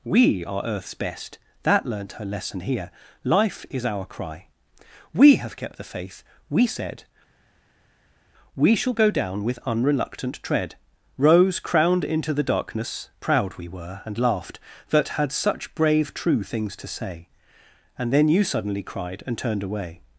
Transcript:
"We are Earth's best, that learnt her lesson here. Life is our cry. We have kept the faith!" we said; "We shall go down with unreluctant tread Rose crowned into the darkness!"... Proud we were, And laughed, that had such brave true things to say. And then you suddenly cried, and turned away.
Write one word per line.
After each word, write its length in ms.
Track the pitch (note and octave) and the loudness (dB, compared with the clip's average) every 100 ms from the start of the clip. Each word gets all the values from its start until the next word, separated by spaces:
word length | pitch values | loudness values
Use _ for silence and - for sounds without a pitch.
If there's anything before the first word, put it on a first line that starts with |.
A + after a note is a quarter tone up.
"We 400 | A#2 G3 A3 G2 | 2 4 4 2
are 200 | E2+ G2 | -2 -4
Earth's 300 | - G2+ - | -2 -4 -6
best, 420 | - F#2+ - - - _ _ | -6 -6 -6 -16 -18 _ _
that 240 | - G3 | 0 0
learnt 280 | C3 G#2 G2 | 0 -6 -6
her 120 | - | -8
lesson 360 | G2+ G2 - F#2 | -6 -6 -6 -8
here. 280 | F2+ A#2+ F2+ - - _ | -4 -4 -6 -14 -20 _
Life 440 | B2 F3 G#3+ - - | 0 2 0 -4 -10
is 160 | C3 | -6
our 220 | A#2 G2+ F#2 | -4 -4 -8
cry. 400 | - E2+ D#2+ - _ _ _ - - _ | -8 -8 -10 -16 _ _ _ -20 -20 _
We 220 | D#3+ D4 | 8 8
have 200 | E3+ A#2 | 8 0
kept 220 | - - - | -8 -10 -8
the 60 | |
faith!" 400 | - F#2 F#2 - _ _ _ | -8 -8 -8 -12 _ _ _
we 160 | D3+ | 0
said; 380 | B3 - F#2+ - - _ _ _ _ _ _ _ _ _ _ _ _ _ _ - | 0 -2 -8 -10 -18 _ _ _ _ _ _ _ _ _ _ _ _ _ _ 2
"We 200 | D#3+ A#3 | 4 4
shall 180 | B3+ | 2
go 160 | A3 G#3+ | 2 2
down 340 | D#3 G2 G2 | 2 -2 -2
with 140 | G#2 B2+ - | -2 -2 -2
unreluctant 760 | A2+ C3+ C#3 - - B2+ - | 0 2 2 -2 -4 -8 -8
tread 340 | - C3+ F2+ - _ _ _ - | -2 -2 -2 -10 _ _ _ 2
Rose 420 | D3 E3+ F#3+ F3 | 6 6 6 0
crowned 460 | - E3 E3+ F3+ E3 | 0 2 4 2 0
into 260 | D#3 C#3+ | -2 -2
the 100 | C#3+ | -2
darkness!"... 680 | C#3 F#2+ - A2 A2+ - - _ | 0 -2 -2 -6 -6 -8 -14 _
Proud 360 | - C#3+ F#2+ | 0 0 0
we 140 | - F2 | -6 -10
were, 340 | F2+ E2+ F#2+ | -10 -10 -10
And 160 | A2 G#2 | -8 0
laughed, 400 | B2 F#2+ - - - - _ | 0 0 -4 -18 -20 -20 _
that 280 | D3+ - - | 0 2 -2
had 140 | C#3+ | -2
such 420 | - G#3 - - | 0 -2 -2 -10
brave 400 | - D#3 D#3 D3 | 0 2 4 0
true 300 | - F3 C3+ | -2 2 2
things 320 | G2 A2+ G#2+ - | 0 -4 -4 -6
to 100 | - | -12
say. 400 | - G#2+ E2+ E2+ _ _ _ _ _ _ - | -8 -8 -8 -14 _ _ _ _ _ _ -6
And 140 | A#2+ | 2
then 160 | C#3 D3+ | 4 6
you 160 | F3+ | 4
suddenly 400 | G3 B2 G#2 G2+ | 2 -2 -2 -4
cried, 400 | F#2+ F#2+ F2+ F#2+ - | -6 -6 -6 -6 -6
and 100 | A#2 | -4
turned 280 | B2 G#2+ | -2 -2
away. 380 | F#2+ G#2 F2 E2 - | -2 -4 -6 -10 -20